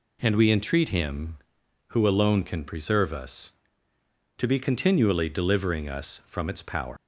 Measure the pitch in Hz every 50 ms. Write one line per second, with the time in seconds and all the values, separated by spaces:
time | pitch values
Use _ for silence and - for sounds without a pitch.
0 | _ _ _ _ - 117 104 104 113 110 110 104 - - - 170 160 - 92 87
1 | 78 73 71 71 78 80 80 - _ _ _ _ _ _ _ _ _ _ - 117
2 | 107 104 98 98 104 104 104 101 87 - - 82 73 - - 80 78 - 107 104
3 | 95 78 76 69 65 67 - - - - _ _ _ _ _ _ _ _ _ _
4 | _ _ _ _ _ _ _ - - 117 135 131 - 143 131 - - 185 196 165
5 | 113 101 92 85 82 80 78 90 90 90 101 101 92 92 82 78 76 73 69 69
6 | - - - - _ _ - 90 82 85 - - - - - 80 65 64 - -
7 | _